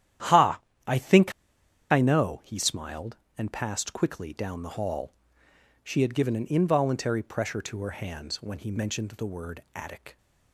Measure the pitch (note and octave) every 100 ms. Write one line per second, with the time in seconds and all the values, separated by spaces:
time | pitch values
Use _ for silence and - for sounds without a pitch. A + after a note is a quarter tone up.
0 | _ _ - E3+ A#2 - _ _ - C3
1 | - F#3+ F#3 - _ _ _ _ _ C#3+
2 | B2+ D#3 G2 - - G#2 - F2 D#2 D#2
3 | G#2+ - _ - G#2+ - A2+ G2+ - -
4 | E3 - E2 D2+ G2 F2 E2+ - G2+ D2+
5 | C2 _ _ _ _ _ _ _ - C#3+
6 | B2+ B2 B2+ A2 B2 D3+ F3 D3+ C3+ C3
7 | B2 A2+ - - G#2+ G#2+ - G#2 G2+ -
8 | G2 D2+ D2+ - G#2 F#2 G#2+ G2 G#2+ -
9 | G#2+ G#2+ G#2+ F2+ E2+ E2 _ D#2+ D#2 -
10 | - - _ _ _